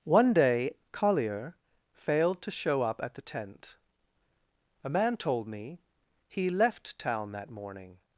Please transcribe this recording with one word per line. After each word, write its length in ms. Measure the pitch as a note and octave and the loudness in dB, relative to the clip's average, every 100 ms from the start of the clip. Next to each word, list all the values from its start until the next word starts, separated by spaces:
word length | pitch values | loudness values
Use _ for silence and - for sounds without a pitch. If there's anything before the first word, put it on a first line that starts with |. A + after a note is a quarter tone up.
"One 300 | - F3+ B3 | 6 6 8
day 420 | F3+ C3+ A#2+ C3 - _ | 6 6 4 -2 -6 _
Collier 640 | - G#3 F#3 A2 G#2 C3+ - _ _ _ _ | 0 2 2 0 -4 -6 -14 _ _ _ _
failed 440 | - D3+ E3+ F#3 | -2 2 2 0
to 80 | - | -8
show 320 | - E3 C#3 | -6 -2 0
up 180 | A#2 A2+ | 0 -2
at 120 | B2 | -8
the 60 | - | -10
tent. 560 | - C3+ G2+ - - - _ _ _ _ _ _ _ _ _ _ | -10 -8 -10 -14 -20 -20 _ _ _ _ _ _ _ _ _ _
A 60 | C3+ | -2
man 280 | E3 A3+ A#3+ | 0 0 -2
told 300 | E3 B2 G#2+ | -2 -2 -4
me 340 | G#2+ A2+ F3 _ _ _ _ _ | -10 -12 -16 _ _ _ _ _
he 200 | - F#3 | -4 -2
left 480 | F#3 A3+ - - - | 2 0 0 -18 -8
town 340 | C#3 A2 G#2 | -4 -4 -4
that 180 | G2+ G2+ | -8 -10
morning. 480 | G#2+ G2+ G2 F#2 F#2 _ | -12 -12 -12 -16 -20 _